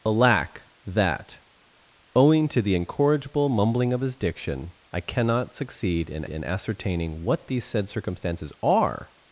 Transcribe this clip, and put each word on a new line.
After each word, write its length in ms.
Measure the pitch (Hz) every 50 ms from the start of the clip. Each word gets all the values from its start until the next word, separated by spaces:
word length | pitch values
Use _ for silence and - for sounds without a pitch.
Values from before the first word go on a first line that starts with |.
| _
Alack, 580 | 110 107 110 123 123 110 87 69 - - - - _ _ _ _
that, 540 | 101 90 104 98 87 69 - - - - - _ _ _ _ _ _ _ _ _ _ _ _ _ _ _
owing 320 | 127 135 151 160 156 156
to 160 | 143 - 123 101
the 100 | 104 95
incorrigible 760 | 87 87 - - - 143 143 151 147 135 - - 147 143 143
mumbling 440 | 127 104 101 113 117 123 123 123 123
of 80 | 123
his 140 | 131 131 127
diction, 560 | - - 87 78 - - - 71 65 76 87 - _ _ _
I 80 | - 90
cannot 540 | - - - 123 117 113 113 123 123 - -
succeed 560 | - 139 127 - - - 92 85 82 82 78
in 160 | 71 78 78 -
in 160 | 73 78 76
ascertaining 800 | - 92 95 - - 107 - - 95 90 85 82 82 78 80 82
what 220 | 104 147 - -
these 180 | - 131 123 -
said 240 | - - 107 98 98
circumstances 640 | - 110 - - 90 - - 87 85 - 78 76 - _ -
are! 480 | 139 180 220 - 80 55 - - - _ _ _ _